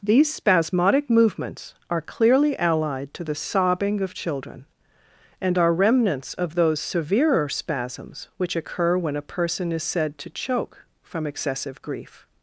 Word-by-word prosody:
These 275 +9 +5
spasmodic 185 - +3
movements 230 -2 +1
are 170 -1 0
clearly 260 - +3
allied 155 -5 -1
to 175 - -7
the 150 -1 -3
sobbing 190 +5 0
of 190 -2 -3
children, 135 -4 -6 0.8
and 180 -1 +1
are 170 -1 +5
remnants 195 - +2
of 175 -2 -4
those 160 -3 +3
severer 180 - +1
spasms 125 -4 -5
which 180 -3 -2
occur 170 +1 0
when 155 -5 -2
a 145 - -8
person 175 -1 -2
is 165 -1 -3
said 155 -4 -1
to - - -9
choke 250 -3 -4 0.2
from 160 -4 -5
excessive 140 -2 -4
grief. - - -10
175 Hz, 145 wpm, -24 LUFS, 155-200 Hz, 0.8 s, These